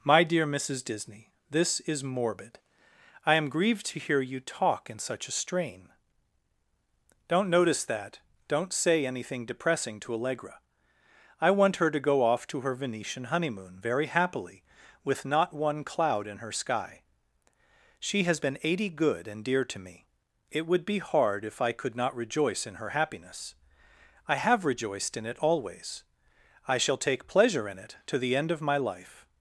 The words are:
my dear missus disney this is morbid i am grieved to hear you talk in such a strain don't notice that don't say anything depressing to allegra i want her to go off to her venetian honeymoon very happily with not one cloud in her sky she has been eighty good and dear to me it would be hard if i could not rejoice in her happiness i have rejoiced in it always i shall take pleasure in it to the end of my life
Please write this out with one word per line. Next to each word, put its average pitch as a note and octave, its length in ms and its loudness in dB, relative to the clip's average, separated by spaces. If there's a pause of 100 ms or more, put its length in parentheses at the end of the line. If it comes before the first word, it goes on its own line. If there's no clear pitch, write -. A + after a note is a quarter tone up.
my D#3 200 8
dear D#3+ 240 2
missus C#3+ 340 -4
disney G#2+ 500 -10 (200)
this E3 300 2
is D3 220 -4
morbid A#2 540 -4 (680)
i D#3 120 6
am D3+ 160 2
grieved G3+ 360 2
to - 120 -8
hear C#3+ 200 2
you C3 200 -4
talk - 500 0
in A2+ 80 -12
such - 300 -8
a C3 40 -10
strain A2+ 580 -4 (1400)
don't F#3 240 2
notice E3+ 340 4
that G#2 320 -6 (300)
don't E3+ 260 -2
say E3 320 4
anything B2+ 400 -6
depressing A#2+ 540 -2
to A#2 140 -6
allegra A#2+ 460 -6 (800)
i E3+ 120 4
want G3 240 4
her D#3+ 160 2
to D3 80 -2
go C#3 240 4
off A#2+ 240 2
to C#3 140 -6
her C3 120 -2
venetian B2 520 -8
honeymoon A2 540 -4
very B2 280 0
happily B2+ 560 -2 (400)
with C#3 200 -2
not D#3 300 0
one D3+ 300 -2
cloud C3 420 0
in G2+ 140 -12
her A2 120 -10
sky G2+ 520 -4 (960)
she - 240 0
has E3+ 160 2
been C#3 260 -2
eighty F#3 260 0
good C#3+ 380 0
and G#2+ 160 -10
dear B2+ 220 2
to G2+ 160 -10
me F2+ 260 -20 (420)
it D#3+ 160 -4
would E3+ 200 2
be G#3 140 0
hard G#2+ 440 2
if A2 180 -8
i A#2+ 120 2
could A#2 240 -6
not B2 180 -2
rejoice A#2+ 520 0
in G2+ 80 -12
her G#2 160 -10
happiness - 640 -6 (720)
i D3 80 2
have G3 280 4
rejoiced A#2 520 -2
in A2 100 -6
it A#2+ 120 -8
always B2+ 680 0 (640)
i C3 80 4
shall C3 220 2
take - 280 0
pleasure F#3 420 4
in F#2+ 120 -10
it - 260 -18
to C#3+ 140 -2
the B2 180 2
end D#3+ 140 0
of D#3 100 -2
my C#3+ 160 0
life F#2 500 -4 (140)